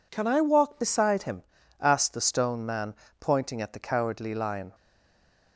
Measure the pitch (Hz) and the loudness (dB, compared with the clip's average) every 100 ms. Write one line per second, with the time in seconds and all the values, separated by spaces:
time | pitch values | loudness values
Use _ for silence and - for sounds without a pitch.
0 | _ - 220 277 302 294 294 - 233 - | _ -4 0 2 4 4 4 -2 -2 2
1 | 214 202 143 92 _ _ _ _ 143 143 | 2 2 -2 -10 _ _ _ _ 2 4
2 | - 117 - - 123 120 113 113 104 107 | 0 -2 -2 0 0 -2 -4 -4 -6 -10
3 | - _ - 139 131 117 104 - - 123 | -20 _ 0 0 0 -8 -8 -10 -2 0
4 | 117 110 110 110 107 101 92 - _ _ | 0 -4 -6 -4 -4 -4 -8 -16 _ _
5 | _ _ _ _ _ | _ _ _ _ _